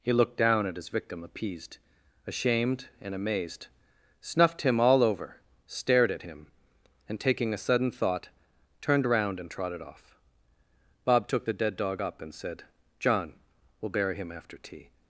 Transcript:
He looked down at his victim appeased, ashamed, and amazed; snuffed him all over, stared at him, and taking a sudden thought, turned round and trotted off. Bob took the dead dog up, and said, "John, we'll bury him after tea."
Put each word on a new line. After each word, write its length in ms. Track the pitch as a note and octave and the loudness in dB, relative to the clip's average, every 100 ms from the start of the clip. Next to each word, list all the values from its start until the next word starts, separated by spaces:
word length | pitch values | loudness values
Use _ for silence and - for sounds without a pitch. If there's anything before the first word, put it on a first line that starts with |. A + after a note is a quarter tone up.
He 120 | - | 2
looked 240 | A#2+ A#2 - | 4 4 4
down 280 | A2+ A2 | 4 4
at 100 | G2+ | 0
his 140 | F2 - | -6 -6
victim 340 | G2+ - F2 | -6 -6 -10
appeased, 540 | E2+ - G#2+ E2+ - - _ _ _ _ | -10 -8 -8 -8 -14 -20 _ _ _ _
ashamed, 640 | - - B2+ A#2 A#2+ C3 - _ | -10 -2 0 2 0 -2 -8 _
and 140 | G2+ | -8
amazed; 540 | F#2+ G#2 G#2 E2+ - - _ _ _ _ _ | -4 -2 -2 -4 -10 -18 _ _ _ _ _
snuffed 440 | - E3 E3 - | -6 4 4 4
him 160 | C#3 A#2 | 0 4
all 240 | A#2+ C3+ | 6 6
over, 380 | A#2 F2+ D#2+ - _ _ _ | 4 2 -8 -14 _ _ _
stared 440 | - - B2+ A#2 | -8 2 4 4
at 120 | F2+ | 0
him, 240 | F2 D2+ D#2 _ _ _ _ _ - | -8 -14 -18 _ _ _ _ _ -10
and 120 | G#2+ | -2
taking 340 | C3+ B2 A#2 | 0 0 -2
a 40 | G2+ | -2
sudden 340 | - B2 B2+ | 0 2 0
thought, 380 | - G2+ F2+ - _ _ _ _ _ | 0 -2 -2 -6 _ _ _ _ _
turned 240 | - C#3+ | 0 2
round 340 | B2+ A#2 G#2 F#2 | 4 2 2 -4
and 100 | F2 | -8
trotted 320 | - F2+ F2 | -6 -6 -6
off. 360 | C#2+ - _ _ _ _ _ _ _ _ _ _ | -10 -16 _ _ _ _ _ _ _ _ _ _
Bob 220 | - A#2+ G#2+ | 4 4 4
took 180 | B2 | -2
the 100 | - | -2
dead 220 | G2 A2 F#2+ | -2 -2 0
dog 260 | G2 F#2+ | -4 -2
up, 220 | F#2+ - | -4 -6
and 120 | D#2+ | -14
said, 300 | - F2+ E2 - _ _ _ | -8 -10 -10 -16 _ _ _
"John, 360 | B2+ G#2+ D#2+ - _ _ _ _ | 2 2 -2 -14 _ _ _ _
we'll 100 | G#2+ | -4
bury 260 | G2+ G2 F#2 | -2 -2 -2
him 160 | E2+ | -8
after 260 | E2+ - - | -10 -14 -20
tea." 320 | - D#2+ C#2+ _ | -16 -18 -18 _